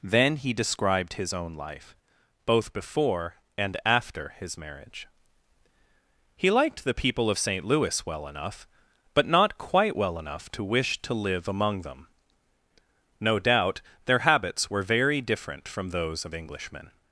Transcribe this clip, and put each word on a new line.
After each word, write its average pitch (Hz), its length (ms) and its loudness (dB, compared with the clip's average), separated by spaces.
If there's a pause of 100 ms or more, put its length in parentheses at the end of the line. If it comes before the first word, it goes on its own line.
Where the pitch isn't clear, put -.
Then 123 340 4
he 131 160 -2
described 95 600 0
his 90 200 -6
own 85 220 -6
life, 73 400 -12 (500)
both 113 280 2
before 95 640 -2 (220)
and 98 280 -2
after - 540 0
his 87 180 -10
marriage. 73 500 -14 (1300)
He 185 140 2
liked 262 340 2
the 127 120 0
people 120 340 0
of 101 100 0
Saint 95 280 -2
Louis 127 400 0
well 78 220 -6
enough, 73 400 -10 (460)
but 143 140 4
not 180 300 4
quite 202 400 2
well 90 200 0
enough 76 340 -10
to - 120 -6
wish 120 380 0
to - 120 -6
live 98 360 -2
among 101 320 0
them. 73 280 -14 (1120)
No 110 200 2
doubt 104 420 4 (240)
their 127 140 4
habits 131 500 2
were 101 140 0
very 127 380 2
different 107 460 -4
from 92 220 -6
those 82 340 -2
of 82 100 -10
Englishmen. 78 580 -12 (200)